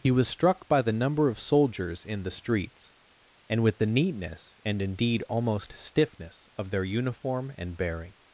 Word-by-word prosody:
He 135 - +4
was 130 -1 +5
struck 180 +10 +2
by 145 -3 +5
the 115 -3 +1
number 140 +6 +3
of 110 - -5
soldiers 105 - +2
in 105 -2 -6
the 95 - -5
streets, 105 -1 -4 0.6
and 110 +1 +2
with 110 -1 +3
the 110 - +4
neatness, 110 - -1
and 105 -2 -1
indeed 115 +5 0
almost 115 -3 -2
stiffness, 135 - -2
of 105 -3 -6
their 95 -1 -1
uniform 130 +5 -3
and 90 0 -7
bearing. 85 0 -5
110 Hz, 175 wpm, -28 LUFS, 95-130 Hz, 0.6 s, was